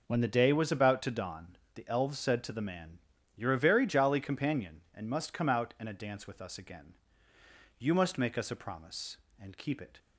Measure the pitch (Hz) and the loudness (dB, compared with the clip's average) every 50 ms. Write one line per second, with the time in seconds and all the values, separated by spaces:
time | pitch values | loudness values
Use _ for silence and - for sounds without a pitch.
0 | _ - 120 120 117 107 110 123 123 135 143 156 160 151 160 131 135 131 131 131 | _ 0 2 2 2 4 6 6 6 8 6 4 2 2 4 6 6 6 6 4
1 | - 139 117 110 98 90 80 80 85 87 90 - _ _ _ - - - 113 123 | 0 -4 -2 -2 -4 -4 -6 -10 -12 -16 -20 -20 _ _ _ -16 -8 -2 0 0
2 | 135 139 147 - - 139 123 120 - - 110 113 104 98 90 85 82 80 85 - | 0 0 -2 -4 0 0 0 0 0 -6 -6 -4 -4 -4 -6 -8 -12 -14 -18 -20
3 | _ _ _ _ _ _ _ - 110 127 131 123 135 160 202 240 269 202 - 139 | _ _ _ _ _ _ _ -4 0 0 2 4 4 4 4 4 2 2 4 4
4 | 135 139 143 143 139 - 147 - 139 147 156 139 98 85 78 78 _ _ _ - | 4 4 2 0 -2 -4 -4 -2 -2 -2 0 -2 -4 -6 -12 -18 _ _ _ -10
5 | 107 113 131 160 160 - - - 170 143 123 117 120 - - - 107 110 101 - | -6 -4 -4 -4 -4 -6 -4 -2 0 2 2 0 0 -4 -8 -12 -10 -10 -8 -8
6 | 104 104 104 101 - - 95 - 92 90 - - 95 - 92 85 71 80 87 _ | -8 -8 -8 -10 -12 -14 -14 -14 -12 -12 -12 -14 -12 -14 -16 -16 -16 -20 -20 _
7 | _ _ _ _ _ _ _ _ - - - - - _ _ _ 117 143 165 185 | _ _ _ _ _ _ _ _ -20 -20 -20 -20 -20 _ _ _ 0 2 4 4
8 | 185 175 - - 123 117 - 120 110 - 117 - - 104 92 80 78 85 - - | 2 2 2 -2 -2 0 0 -4 -4 -4 -8 -8 -8 -12 -10 -10 -14 -14 -12 -12
9 | - - - - _ _ _ - 101 95 95 - - 151 135 - 92 - - - | -12 -12 -14 -16 _ _ _ -18 -16 -16 -16 -10 -6 -6 -6 -6 -8 -18 -18 -20
10 | _ _ _ | _ _ _